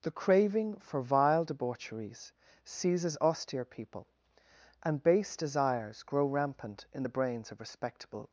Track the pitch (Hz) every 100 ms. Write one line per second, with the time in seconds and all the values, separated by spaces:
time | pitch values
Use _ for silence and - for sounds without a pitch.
0 | 165 - - 190 208 214 220 208 - 143
1 | 123 139 139 160 165 139 123 117 - 113
2 | 104 113 - _ _ _ - - 180 175
3 | 170 147 156 160 - 135 123 - 110 -
4 | - _ _ _ _ - - _ 165 147
5 | 165 185 202 - 151 143 135 123 107 110
6 | - 143 143 139 143 135 113 101 - 143
7 | 127 123 131 120 107 104 110 - 120 _
8 | - 107 131